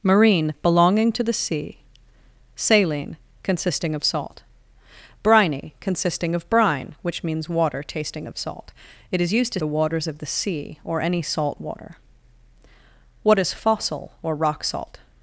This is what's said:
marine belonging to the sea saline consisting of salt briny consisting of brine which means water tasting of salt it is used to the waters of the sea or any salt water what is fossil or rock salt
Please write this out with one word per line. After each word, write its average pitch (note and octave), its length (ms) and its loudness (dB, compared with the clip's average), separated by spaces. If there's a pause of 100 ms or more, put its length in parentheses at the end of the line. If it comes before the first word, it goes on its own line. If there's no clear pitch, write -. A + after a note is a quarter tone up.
marine F#3+ 600 4
belonging F3+ 480 4
to A3+ 120 -2
the A3+ 100 0
sea D#3 440 -6 (760)
saline E3+ 640 0 (260)
consisting E3+ 500 -2
of D3+ 100 -4
salt - 380 -4 (800)
briny F#3 580 4
consisting E3+ 540 -2
of E3+ 160 -6
brine F3+ 540 2
which F3 200 -6
means D#3+ 240 -4
water E3 360 -2
tasting D3+ 420 -8
of B2 100 -12
salt - 360 -10 (400)
it F3+ 100 0
is F3 100 0
used A#3 220 0
to F#3 60 -4
the D#3+ 100 -2
waters D#3 400 0
of D3+ 120 -8
the D3+ 80 -10
sea - 580 -6
or E3 160 -2
any F3 220 0
salt - 360 -2
water - 380 -12 (1300)
what G#3+ 160 6
is F3+ 160 0
fossil - 580 -2 (100)
or D#3+ 120 -2
rock D3+ 280 -2
salt - 360 -8 (240)